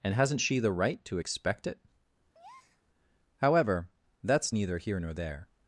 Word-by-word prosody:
And 100 0 0
hasn't 135 +1 +3
she 130 - +3
the 110 -4 +2
right 90 0 0
to - - -4
expect - - -3
it? - - -5 1.6
However, 135 - +4 0.3
that's 135 -3 +2
neither 100 -5 -1
here 95 +3 -4
nor 80 -1 -6
there. 80 -4 -8
100 Hz, 150 wpm, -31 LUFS, 90-135 Hz, 1.6 s, However